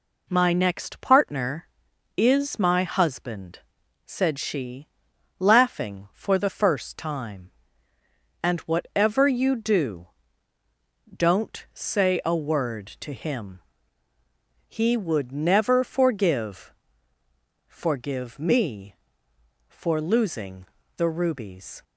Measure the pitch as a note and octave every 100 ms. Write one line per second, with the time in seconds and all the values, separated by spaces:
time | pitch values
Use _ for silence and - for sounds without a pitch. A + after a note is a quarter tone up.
0 | _ _ _ F3+ F3+ F3 F#3 - - -
1 | - C4+ - C#3 B2+ D3+ - _ _ _
2 | _ - A#3 C#4 C#4+ - F3+ F3+ F#3 -
3 | E3+ - C3 G#2 F#2 - _ _ _ _
4 | _ - F3 C#3+ - D3 B2 B2+ D3+ _
5 | _ _ _ _ F#3+ A3+ B3+ - A2 G2
6 | G2 _ - F#3+ G3 - G3 C#3 - -
7 | D#3+ C#3+ A#2 G2 F2+ _ _ _ _ _
8 | _ _ _ _ F3 F3 - E3 - -
9 | G#3+ G#3+ C#4 B3 C4 B3+ G#3+ G3+ C3 F2
10 | F2 _ _ _ _ _ _ _ _ _
11 | _ - E3+ F#3+ A3+ - - - - G#3
12 | F#3 F#3 - E3+ D3 D#3 B2 A2 G2+ -
13 | - C#3 D#3+ C3 G2+ F#2 _ _ _ _
14 | _ _ _ _ _ _ _ - A3+ A#3+
15 | F3 D#3 B2+ C#3 D#3 G3 A3 B3+ B3+ -
16 | B3+ G3+ F#3+ C3 G#2+ F#2+ - _ _ _
17 | _ _ _ _ _ _ _ - E3 C#3
18 | C#3 C3 B2 - D#3+ B3 E3+ G#2 G2 _
19 | _ _ _ _ _ _ _ _ F3 D#3
20 | D#3 A#3 G#3 - G2 F#2 F#2+ _ _ -
21 | E3+ D#3+ F3 D3+ G#2 F#2 - - _